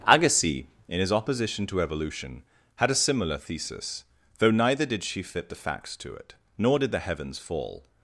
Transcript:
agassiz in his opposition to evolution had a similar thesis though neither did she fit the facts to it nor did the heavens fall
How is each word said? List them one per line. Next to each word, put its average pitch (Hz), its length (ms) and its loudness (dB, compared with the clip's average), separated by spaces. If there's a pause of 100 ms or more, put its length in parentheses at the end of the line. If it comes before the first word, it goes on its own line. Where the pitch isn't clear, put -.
agassiz 110 580 6 (220)
in 87 120 -4
his 95 120 2
opposition 110 560 -2
to 92 140 0
evolution 76 640 -6 (320)
had 127 160 2
a 131 40 0
similar 101 420 0
thesis - 680 -10 (360)
though 110 120 6
neither 127 340 4
did 117 180 -4
she - 200 -6
fit - 260 -10
the 82 60 -10
facts - 420 -8
to - 160 -12
it - 220 -18 (220)
nor 127 200 2
did 127 160 0
the 101 60 -2
heavens 73 400 -6
fall 55 480 -8 (180)